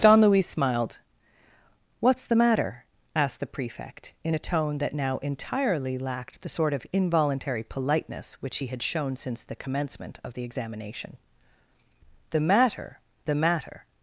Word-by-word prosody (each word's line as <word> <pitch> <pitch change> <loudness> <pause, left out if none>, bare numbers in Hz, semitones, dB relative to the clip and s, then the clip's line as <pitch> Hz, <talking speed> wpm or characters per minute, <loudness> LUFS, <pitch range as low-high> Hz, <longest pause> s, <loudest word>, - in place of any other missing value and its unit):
Don 215 0 +10
Luis 200 -4 +6
smiled. 125 -6 +1 1.0
"What's 255 +1 +3
the 235 - +2
matter?" 225 - +3 0.3
asked 145 -3 +2
the - - -3
Prefect, 125 -4 -8
in 165 0 0
a 155 - +1
tone 150 -3 0
that 145 - -2
now 135 -3 -1
entirely 145 - -1
lacked 125 -1 -6
the - - -7
sort 155 -3 +3
of 140 +2 -4
involuntary 145 -10 +1
politeness 140 +6 -2
which 135 - -3
he 135 - -2
had 125 -1 -6
shown 140 -5 0
since 125 -2 -1
the - - -9
commencement 140 +1 -3
of 120 - -10
the 125 - -6
examination. 115 -3 -6 1.1
"The 155 - +1
matter? 205 +10 +3 0.3
The 150 -1 +1
matter? 160 -1 0
145 Hz, 150 wpm, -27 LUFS, 130-170 Hz, 1.1 s, Don